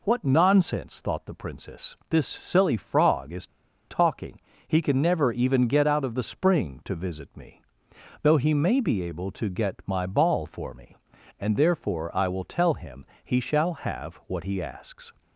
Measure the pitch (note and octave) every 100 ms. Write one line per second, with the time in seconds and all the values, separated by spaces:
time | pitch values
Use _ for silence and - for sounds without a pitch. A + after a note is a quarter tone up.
0 | - - C#3+ C#3 F#3 G3 - G2 - -
1 | - D#2+ - - F2 C#2+ - - - -
2 | _ E3 - - - F3+ F#3+ A2+ - C#3+
3 | E3 D2+ C2+ F2+ - _ _ _ _ -
4 | E3 - C2+ - _ _ _ D#3+ D#3 C3
5 | D#3+ F3 C3+ A2 B2+ C3 A#2+ C#3+ D3 D3
6 | C3+ A#2 A#2 - F#3+ F3+ D#2+ C2+ - E2+
7 | F2+ D2+ C#2+ - A#1+ - _ _ _ -
8 | - - D3 D#3 C#3+ D3 D#3+ C4 G#3+ G#2
9 | F2 D#2+ F#2+ - G#2+ F#2 G2+ - - F#2+
10 | F#2 G2+ E3+ B2 D#2 - D2 B1 - -
11 | _ - - _ G#2 G#2+ D#3+ E3+ - E2+
12 | E2 F#2 F#2 F#2 F2+ - F3 C#3+ D2+ C2
13 | - _ - B2+ - D3 E3+ D#3 G#2+ B1+
14 | D2+ - _ F2+ F2+ F#2+ D2+ - - -
15 | - _ _